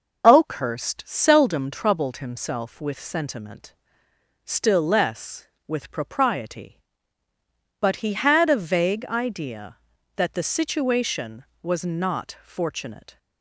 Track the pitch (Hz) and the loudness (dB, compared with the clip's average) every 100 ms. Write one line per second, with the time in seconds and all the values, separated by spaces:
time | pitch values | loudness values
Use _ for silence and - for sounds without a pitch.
0 | _ _ 226 285 - - 123 117 - - | _ _ 10 10 8 -4 -6 -4 -8 -10
1 | - - - 302 254 156 135 - 214 175 | -10 -2 6 6 6 0 -4 -2 0 0
2 | 135 - 131 120 - 127 117 - 147 139 | -2 -4 -10 -8 -6 -6 -6 -8 -8 -8
3 | - 170 143 120 104 113 - _ _ _ | -8 -6 -6 -8 -12 -16 -20 _ _ _
4 | _ _ _ _ - - 226 185 156 214 | _ _ _ _ -8 -2 2 2 4 2
5 | 139 113 - - _ _ - 151 - - | 2 -2 -14 -16 _ _ -6 -6 -6 -8
6 | 147 - 262 160 - - 107 _ _ _ | -6 0 0 0 -6 -14 -16 _ _ _
7 | _ _ _ _ _ _ _ _ 196 190 | _ _ _ _ _ _ _ _ -2 0
8 | 214 196 277 311 330 262 160 175 175 214 | -4 0 2 4 4 2 0 0 2 -2
9 | - 233 247 190 143 107 104 - _ _ | -4 -4 -4 -6 -8 -8 -12 -18 _ _
10 | _ - 175 - - - 320 311 254 247 | _ -2 -2 -2 -4 -2 -2 -2 0 0
11 | 240 - 113 110 - _ 170 175 175 165 | -2 -6 -8 -12 -20 _ -4 -2 -2 -2
12 | 185 143 - - _ - 165 - 123 104 | -2 -2 -6 -18 _ -4 -4 -4 -12 -14
13 | - _ _ _ | -20 _ _ _